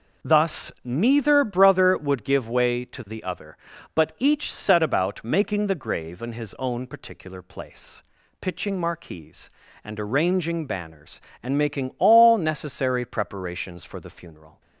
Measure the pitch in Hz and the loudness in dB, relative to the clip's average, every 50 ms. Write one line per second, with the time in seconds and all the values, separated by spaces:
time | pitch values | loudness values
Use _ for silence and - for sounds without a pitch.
0 | _ _ _ _ - 131 156 151 160 160 - - - - - _ _ 123 120 143 | _ _ _ _ 2 4 4 4 4 2 -4 -8 -10 -12 -14 _ _ -4 0 2
1 | 196 254 277 285 233 294 294 285 277 214 - 185 196 196 185 180 185 180 185 - | 4 4 4 4 4 4 4 4 2 2 4 6 6 6 6 6 4 2 2 0
2 | 156 143 143 127 - 139 139 135 117 113 120 123 123 123 120 123 123 123 - - | 0 0 0 0 2 0 0 0 0 0 0 2 2 2 0 -2 -6 _ -12 -14
3 | 107 101 110 110 87 92 90 - 78 78 - _ - - - - - - _ - | -10 -10 -10 -6 -4 -6 -6 -6 -10 -18 -18 _ -20 -20 -20 -20 -20 -2 _ 2
4 | - - - _ 240 285 302 294 - - - - - - 185 170 165 131 113 98 | 2 2 0 _ 0 0 2 0 -4 -10 -10 -4 2 4 4 4 4 2 2 0
5 | 92 98 - - - 113 139 185 202 - 208 202 208 190 190 156 - 113 98 85 | 0 0 -4 -6 -4 0 0 0 0 0 0 -2 0 -2 -2 -4 -2 -2 -2 -2
6 | 80 80 90 90 117 117 113 117 117 98 - - 131 127 120 120 127 123 - - | -2 -6 -8 -8 -8 -8 -6 -8 -8 -10 -8 -4 -4 -2 -2 -4 -6 -8 -10 -14
7 | - - 92 - - 92 92 92 87 _ - - 76 73 - - - - - - | -12 -16 -16 -12 -12 -12 -12 -12 -14 _ -10 -10 -10 -10 -12 -16 -16 -16 -16 -18
8 | _ _ _ _ _ _ _ _ - 190 - - - 208 196 185 175 170 170 - | _ _ _ _ _ _ _ _ -6 -6 -4 -4 -6 -4 -4 -2 -2 -4 -4 -6
9 | - - 104 85 76 78 - - - - _ _ _ - - - _ 107 107 101 | -10 -12 -12 -12 -12 -14 -16 -18 -18 -18 _ _ _ -20 -20 -14 _ -10 -6 -6
10 | 107 104 117 143 165 175 185 185 147 165 170 165 156 117 101 92 85 80 80 76 | -4 -2 0 0 2 2 0 0 -2 -2 -4 -4 -4 -4 -6 -6 -6 -10 -14 -20
11 | 73 - - - - - - - - 127 139 143 147 147 - 143 131 127 - _ | -20 -20 -20 -20 -20 -20 -20 -10 -4 -2 0 0 0 0 -2 -4 -6 -6 -2 _
12 | 175 202 226 233 233 233 226 214 160 156 156 - - 147 - - 135 131 127 123 | 4 6 8 8 8 8 6 4 2 -2 -2 -2 -6 -10 -4 -2 0 0 0 -2
13 | 123 _ - 113 104 - - 98 92 87 90 - - 95 87 87 - - - 92 | -4 _ -2 -4 -4 -2 -4 -6 -6 -6 -6 -6 -8 -8 -10 -12 -12 -10 -12 -10
14 | 82 98 - - - 85 78 78 78 - - _ _ _ _ _ | -10 -12 -14 -14 -16 -16 -16 -18 -20 -20 -20 _ _ _ _ _